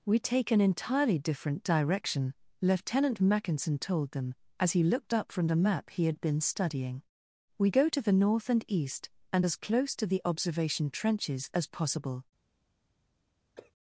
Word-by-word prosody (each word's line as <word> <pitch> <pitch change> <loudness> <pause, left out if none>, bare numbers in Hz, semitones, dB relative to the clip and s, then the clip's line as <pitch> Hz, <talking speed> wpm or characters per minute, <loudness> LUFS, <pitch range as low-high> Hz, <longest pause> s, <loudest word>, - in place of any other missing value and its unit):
"We 215 +1 +3
take 245 0 0
an 220 -3 +5
entirely 210 - +2
different 145 0 -3
direction," 155 -5 0 0.3
Lieutenant 205 +6 +1
Mackinson 180 -7 +1
told 150 -2 -2
them, 130 -2 -4 0.3
as 180 -2 +3
he 175 - +3
looked 230 +9 +1
up 225 -2 0
from 175 -4 -1
the 165 0 +2
map 195 +1 +1
he 170 - -1
had 160 -1 -2
been 150 -2 0
studying. 135 -6 -2 0.5
"We 200 -1 +4
go 270 +9 +4
to 285 -3 -1
the 210 -3 +1
north 210 +4 +3
and 235 -2 +2
east 155 -10 -3 0.2
and 185 -1 +3
as 180 -3 +1
close 250 +6 -1
to 215 - -2
the 190 0 -1
observation 160 -3 -1
trenches 155 -9 -2
as 175 -4 0
possible." 140 -5 -4
180 Hz, 160 wpm, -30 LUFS, 150-210 Hz, 0.5 s, an